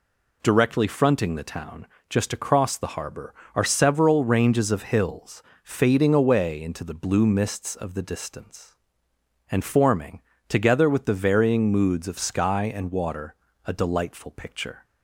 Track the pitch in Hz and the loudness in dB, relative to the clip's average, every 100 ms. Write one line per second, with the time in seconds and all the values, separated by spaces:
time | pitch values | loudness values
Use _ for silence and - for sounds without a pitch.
0 | _ _ _ _ 120 107 117 - 107 - | _ _ _ _ 2 4 2 0 -2 2
1 | 143 143 90 80 - 85 78 82 - _ | 2 2 -2 -4 -8 -12 -12 -16 -20 _
2 | _ 120 - - - 139 131 - - - | _ -4 -2 -8 0 2 2 -4 -8 -8
3 | 73 - 71 - - 120 101 - 143 147 | -10 -12 -16 -18 -8 -4 -2 2 2 4
4 | 160 156 120 117 120 117 104 101 - 113 | 4 4 2 4 4 2 0 -2 0 0
5 | 92 - - - _ _ - - 127 135 | 0 -4 -18 -20 _ _ -18 0 2 4
6 | 151 151 131 117 85 78 80 85 82 80 | 4 4 4 2 0 -4 -10 -10 -12 -8
7 | 95 98 110 98 101 - - - 104 95 | 0 2 4 2 0 -4 -12 -12 -8 -8
8 | 87 87 - - - - - _ _ _ | -8 -10 -10 -16 -20 -20 -20 _ _ _
9 | _ _ _ _ _ 95 - 139 139 95 | _ _ _ _ _ -4 2 4 4 2
10 | 73 - _ _ _ 110 113 127 156 139 | -4 -18 _ _ _ 0 2 4 2 2
11 | 123 95 98 101 113 117 110 101 98 90 | -2 0 2 4 4 2 2 2 2 0
12 | 90 - - - 90 98 107 101 95 92 | -4 -8 -6 -2 -2 -2 -4 -6 -6 -4
13 | 82 76 76 _ _ _ - 90 90 87 | -6 -8 -12 _ _ _ -10 -4 -2 -2
14 | 87 - - - - - - - _ _ | -4 -10 -18 -16 -16 -10 -12 -12 _ _